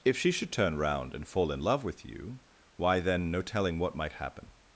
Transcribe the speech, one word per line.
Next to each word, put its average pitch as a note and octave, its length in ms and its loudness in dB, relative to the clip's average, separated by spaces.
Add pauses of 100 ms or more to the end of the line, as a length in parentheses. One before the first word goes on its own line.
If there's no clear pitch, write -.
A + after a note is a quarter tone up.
"If C3 140 4
she F3+ 140 2
should - 200 -4
turn E2+ 260 2
'round C#2+ 360 0
and - 140 -8
fall F2 240 2
in C2+ 80 -2
love B2 240 2
with F2 200 -6
you - 360 -12 (360)
why F2+ 240 4
then F2+ 300 2
no F2 120 0
telling F#2 360 0
what F2 180 -2
might D2+ 180 -4
happen." - 340 -10 (280)